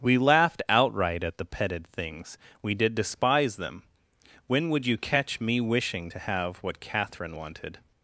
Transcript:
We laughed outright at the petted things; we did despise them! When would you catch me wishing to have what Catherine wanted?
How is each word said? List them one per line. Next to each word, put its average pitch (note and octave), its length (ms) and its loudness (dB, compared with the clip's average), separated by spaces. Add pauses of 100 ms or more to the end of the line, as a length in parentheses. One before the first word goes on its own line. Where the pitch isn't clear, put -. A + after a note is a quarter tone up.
We B2+ 160 4
laughed C#3 500 4
outright G2 560 2
at E2 140 -4
the F2+ 80 -6
petted F2 420 -4
things; D#2+ 500 -10 (260)
we G#2 100 -2
did A2 220 2
despise B2 600 2
them! E2 260 -8 (640)
When D3+ 220 2
would D3 180 0
you A#2 100 2
catch - 420 -2
me A#2 220 0
wishing A2+ 480 -2
to E2+ 120 -12
have F#2 380 -4
what F2+ 220 -8
Catherine F2 560 -6
wanted? D#2+ 440 -12 (240)